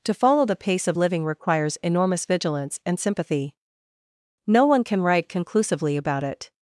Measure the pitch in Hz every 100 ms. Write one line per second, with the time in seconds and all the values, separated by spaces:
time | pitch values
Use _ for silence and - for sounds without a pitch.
0 | - 208 254 294 247 190 - 185 - 170
1 | 175 175 156 156 - 160 151 - 170 170
2 | 185 175 - 180 170 147 143 - - 175
3 | 208 208 165 147 143 _ _ _ _ _
4 | _ _ _ _ - 226 285 269 233 202
5 | 175 175 - 185 170 214 214 151 151 143
6 | 143 139 139 - - _